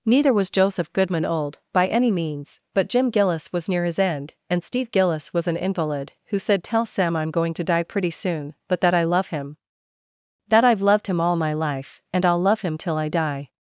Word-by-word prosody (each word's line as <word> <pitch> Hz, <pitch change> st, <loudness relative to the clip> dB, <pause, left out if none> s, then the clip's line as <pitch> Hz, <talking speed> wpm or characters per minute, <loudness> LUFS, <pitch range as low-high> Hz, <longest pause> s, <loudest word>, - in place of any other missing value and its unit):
Neither 260 Hz, +4 st, +5 dB
was 200 Hz, -4 st, +1 dB
Joseph 190 Hz, -4 st, +1 dB
Goodman 185 Hz, -4 st, +1 dB
old, 150 Hz, -3 st, -3 dB
by 180 Hz, -1 st, +5 dB
any 235 Hz, +5 st, +2 dB
means, 155 Hz, -7 st, -4 dB
but 195 Hz, -, +1 dB
Jim 250 Hz, 0 st, +2 dB
Gillis 185 Hz, -8 st, +1 dB
was 175 Hz, +1 st, -3 dB
near 175 Hz, -2 st, 0 dB
his 170 Hz, +2 st, -2 dB
end, 155 Hz, -6 st, -1 dB, 0.2 s
and 175 Hz, -1 st, 0 dB
Steve 250 Hz, +2 st, -3 dB
Gillis 180 Hz, -8 st, +1 dB
was 170 Hz, 0 st, -1 dB
an 170 Hz, -, 0 dB
invalid, 160 Hz, -6 st, -3 dB, 0.2 s
who 200 Hz, -, -1 dB
said: 195 Hz, -2 st, +1 dB
"Tell 225 Hz, +1 st, 0 dB
Sam 175 Hz, -5 st, 0 dB
I'm 160 Hz, 0 st, -2 dB
going 165 Hz, 0 st, -1 dB
to 170 Hz, -, -3 dB
die 170 Hz, 0 st, +1 dB
pretty 180 Hz, +1 st, -2 dB
soon, 165 Hz, -4 st, -4 dB
but 180 Hz, -2 st, -1 dB
that 180 Hz, -1 st, +4 dB
I 170 Hz, -, +3 dB
love 180 Hz, +3 st, +1 dB
him; 145 Hz, -2 st, -7 dB, 0.9 s
that 225 Hz, +1 st, +6 dB
I've 235 Hz, -5 st, +5 dB
loved 205 Hz, +1 st, +3 dB
him 180 Hz, -3 st, -1 dB
all 175 Hz, +1 st, +2 dB
my 155 Hz, -2 st, -1 dB
life, 145 Hz, -3 st, -4 dB
and 185 Hz, 0 st, +1 dB
I'll 175 Hz, 0 st, +3 dB
love 205 Hz, +4 st, +3 dB
him 170 Hz, -6 st, -3 dB
till 160 Hz, -1 st, -2 dB
I 155 Hz, 0 st, -2 dB
die." 150 Hz, -4 st, -2 dB
175 Hz, 220 wpm, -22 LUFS, 160-195 Hz, 0.9 s, that